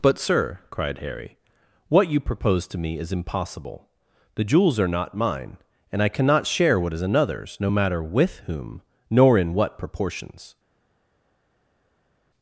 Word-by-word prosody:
"But, 135 -1 +5
sir," - - 0
cried - - -4
Harry, - - -10 0.5
"what 180 +3 +5
you 150 -1 +2
propose 100 -8 -1
to 95 - -7
me 80 0 -5
is 85 +1 -8
impossible. 90 -2 -7 0.5
The 110 - -2
jewels 155 - +4
are 95 - +3
not 90 +1 -3
mine, 100 - -4 0.3
and 100 - -1
I 105 - +3
cannot 140 +7 +2
share 170 - +3
what 85 -1 -3
is 80 +2 -5
another's, 95 +3 -1
no 100 -1 -1
matter 100 -4 +1
with 125 - +1
whom, 75 -8 -9 0.3
nor 125 +1 +8
in 85 -4 +1
what 105 +2 0
proportions." - - -8
100 Hz, 150 wpm, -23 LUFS, 85-130 Hz, 0.5 s, nor